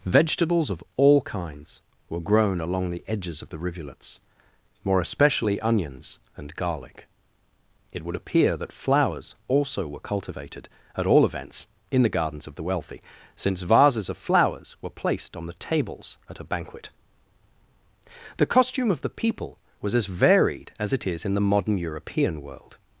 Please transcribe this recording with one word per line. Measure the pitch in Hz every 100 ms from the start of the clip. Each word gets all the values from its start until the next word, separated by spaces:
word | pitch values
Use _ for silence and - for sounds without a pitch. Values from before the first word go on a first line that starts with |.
Vegetables | 95 123 165 - 160 170 139
of | 87 - -
all | 139 147
kinds | - 101 85 73 73 - _ _ _
were | 85
grown | 85 110 107 90
along | 82 92 92
the | 87 -
edges | 110 90 78
of | 90
the | 78
rivulets, | 87 87 73 - - - _ _ _ _ _ _
more | 98 95
especially | - - 147 - 110 101
onions | 113 113 78 65 - - _
and | - 73
garlic. | - 87 78 65 - - _ _ _ _ _ _ _ _
It | -
would | 82
appear | - - 165 127 80
that | 85
flowers | - - 143 120 73 - - -
also | 139 143 -
were | 78 73
cultivated, | - 104 - 78 71 - - _ _ -
at |
all | 90 135
events | 107 71 67 - - _ _
in | 127
the | 113
gardens | 90 80 73 80
of |
the | 78
wealthy, | 85 92 - 69 - - -
since | - 98 92
vases | 90 113 143 117 95
of | 95
flowers | - 180 127 71 - -
were | 92
placed | - 180 107 - 87
on |
the | 82
tables | - - 160 107 73 - - -
at | 95
a |
banquet. | - 87 85 - - _ _ _ _ _ _ _ _ _ _ _ _ - - -
The | 156
costume | 247 247 - 240
of | 160
the | 131
people | - 226 - 76 - _ _
was | 101
as | 117 95
varied | 90 139 196 110 71 - -
as | 107
it | 135
is | 95 85
in | 98
the | 101
modern | 101 101 98 101
European | 82 78 - - 123 78
world. | 69 67 - - _ _